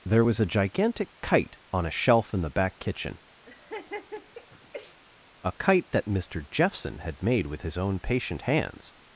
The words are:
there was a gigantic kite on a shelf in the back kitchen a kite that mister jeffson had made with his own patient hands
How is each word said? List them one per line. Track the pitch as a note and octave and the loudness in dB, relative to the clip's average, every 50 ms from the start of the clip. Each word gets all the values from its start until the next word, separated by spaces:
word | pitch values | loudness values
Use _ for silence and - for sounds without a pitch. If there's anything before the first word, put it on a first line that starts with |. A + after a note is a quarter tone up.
| - | 0
there | F2+ G#2+ A2+ A#2 | 4 4 6 6
was | A#2+ A2 - | 6 4 2
a | A2 | 2
gigantic | F2 - G#2+ G2 G2 - - G3+ A#3 - - G3 - - - | 2 2 2 2 2 2 2 0 0 0 -2 -6 -8 -8 -12
kite | - - - C3 - - - - - - - | -2 2 2 2 2 0 -10 -20 -12 -4 -2
on | F#2 E2+ | -2 -2
a | D#2+ | -2
shelf | - - - - A#2+ A#2 A2 - - | -2 0 4 4 4 4 4 0 -2
in | F#2+ | -2
the | E2 D2+ | -2 0
back | - G2 F#2+ F#2 - - | 0 0 0 0 -2 -6
kitchen | - - - - - C#2 G1+ - - - - - - - - - - - A4 G#4 - - G4+ G#4+ - - G#4 G#4 - - - - - - - - - - - - - - - - - - - - - - - - | -6 -6 -6 -6 -8 -10 -10 -10 -18 -20 -20 -20 -20 -20 -20 -20 -14 -12 -12 -12 -10 -10 -12 -12 -12 -12 -16 -16 -16 -18 -20 -20 -20 -20 -20 -20 -20 -16 -16 -16 -16 -16 -20 -20 -20 -20 -20 -20 -20 -20 -20 -6
a | - F#2 - | -6 -6 -6
kite | - - - F#3+ F3+ - - | -2 2 2 4 2 2 0
that | - A#2 - | -2 -2 0
mister | G#2+ G2+ F#2+ - - - E2+ D2 - | 0 -2 -2 -2 -4 -8 -10 -10 -4
jeffson | - - D#3+ F#3+ - - - C#2+ G#1+ - | 0 2 2 2 0 -4 -8 -8 -8 -8
had | - E2 D2 - | -8 -10 -8 -2
made | F#2 G#2+ B2+ A2+ D#2 | 0 0 2 2 0
with | C#2+ D2 D2 | -2 -6 -6
his | - E2 D2+ F2 | -6 -6 -4 -2
own | F#2 G2 G2 F#2 | -2 -2 -2 -2
patient | - - B2 B2+ - - F2 - | -2 -2 -2 -2 -2 -4 -8 -6
hands | - - C#3+ D#3 - - G1+ - - - - - - - - | -2 0 0 0 -2 -4 -8 -10 -12 -12 -12 -14 -20 -20 -20